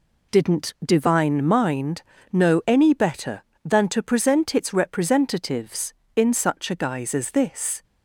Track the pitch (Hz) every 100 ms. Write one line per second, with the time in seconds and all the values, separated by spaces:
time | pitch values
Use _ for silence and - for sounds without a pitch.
0 | _ _ _ 196 180 165 - - 160 170
1 | 165 165 151 143 143 233 202 135 139 170
2 | _ _ _ 180 175 165 - 254 311 285
3 | 190 - - 101 _ _ 160 214 202 226
4 | - 240 262 285 320 254 - 185 - -
5 | 165 269 269 185 - 127 110 - - _
6 | _ - 226 233 180 - - 175 143 127
7 | 120 143 123 277 254 - - - _ _